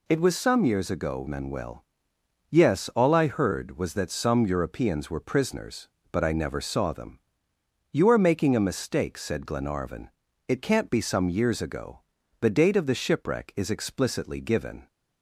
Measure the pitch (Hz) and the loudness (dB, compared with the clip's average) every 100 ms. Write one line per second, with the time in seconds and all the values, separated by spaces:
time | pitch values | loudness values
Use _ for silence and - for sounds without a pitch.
0 | _ 160 180 175 254 247 160 98 90 87 | _ 2 2 2 2 4 4 2 -2 -4
1 | 73 65 67 69 67 67 60 58 _ _ | -4 -4 -6 -6 -4 -6 -8 -14 _ _
2 | _ _ _ _ _ 151 151 95 - 113 | _ _ _ _ _ 6 6 4 -2 0
3 | 131 165 156 - 120 67 62 67 87 104 | 4 4 2 0 -2 -2 -6 -6 -4 -2
4 | 90 - 117 120 107 90 82 - 120 78 | -4 -2 2 2 2 0 -2 -2 -2 -2
5 | 71 78 - 143 131 65 55 - - _ | -4 -8 0 0 0 -6 -12 -16 -20 _
6 | _ 87 82 80 73 69 - 120 92 71 | _ 0 0 0 -2 -4 -4 -2 -2 -4
7 | 55 - _ _ _ _ _ _ _ 139 | -12 -18 _ _ _ _ _ _ _ 2
8 | 202 233 180 160 147 120 95 - - 156 | 6 6 4 4 4 4 2 -2 -4 -4
9 | 78 - - 73 67 73 71 73 64 60 | -4 -8 -6 -6 -4 -6 -4 -6 -8 -12
10 | - _ _ _ - 127 - 220 - 117 | -14 _ _ _ -4 -4 0 0 2 -2
11 | - 101 90 90 120 101 80 62 50 - | 0 0 0 2 0 0 -6 -8 -12 -18
12 | _ _ _ _ 113 104 175 202 143 123 | _ _ _ _ 0 4 4 4 0 -2
13 | - 165 - 62 - - 92 98 - - | 0 -2 -2 -8 -6 -6 -4 -4 -6 -2
14 | 127 - - 71 67 113 62 57 - _ | -2 -2 -6 -8 0 -2 -2 -12 -18 _
15 | _ _ | _ _